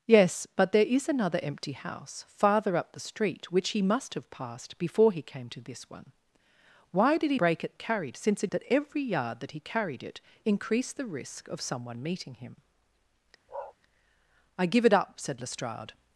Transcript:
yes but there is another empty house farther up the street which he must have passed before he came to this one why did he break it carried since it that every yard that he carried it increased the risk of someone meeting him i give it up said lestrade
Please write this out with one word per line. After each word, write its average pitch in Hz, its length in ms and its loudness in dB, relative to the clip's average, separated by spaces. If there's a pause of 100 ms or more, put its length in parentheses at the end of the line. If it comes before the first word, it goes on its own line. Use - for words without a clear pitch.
yes 214 480 6
but 185 160 4
there 214 140 6
is 254 220 0
another 208 360 0
empty 143 300 -6
house - 540 -12
farther 208 480 2
up - 180 -2
the 135 60 -16
street - 520 -4
which 185 180 2
he 208 140 0
must 208 320 0
have 143 160 -8
passed - 480 -12
before 214 320 4
he 170 100 -6
came 123 280 -12
to 123 120 -14
this 120 280 -14
one 90 220 -18 (760)
why 254 280 4
did 320 140 0
he 277 80 2
break 170 260 2
it - 140 -10
carried 190 440 -6
since 208 280 0
it 196 80 -4
that - 180 -2
every 294 320 0
yard 131 400 -2
that 135 100 -12
he 156 80 -10
carried 170 440 -4
it - 180 -12 (240)
increased 220 500 0
the 277 100 -6
risk - 440 -10
of - 120 -8
someone 120 400 -8
meeting 156 340 -8
him - 260 -18 (2000)
i 185 100 0
give 220 180 2
it 214 80 8
up - 260 2
said 127 220 -8
lestrade 113 520 -10 (220)